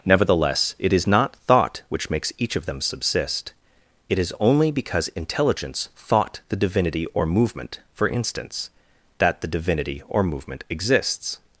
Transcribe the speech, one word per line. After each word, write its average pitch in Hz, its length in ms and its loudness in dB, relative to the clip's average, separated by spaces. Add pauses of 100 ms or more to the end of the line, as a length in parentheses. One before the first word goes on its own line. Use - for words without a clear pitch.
Nevertheless, 90 720 4
it 92 140 2
is 92 120 2
not 104 300 2 (120)
thought 123 420 2
which - 200 -6
makes 80 280 -4
each - 180 -4
of 78 100 -2
them 69 160 -8
subsist; - 720 -4 (560)
it 92 80 2
is 90 220 -2
only 147 320 4
because 120 380 -2
intelligence 90 880 -2
thought - 540 0
the 107 60 -2
divinity 90 580 0
or 92 120 0
movement, 87 540 0 (140)
for - 160 0
instance, - 600 -6 (500)
that 87 220 2
the - 60 -4
divinity 78 600 -2
or 104 140 2
movement 69 460 -4
exists. - 720 -2 (200)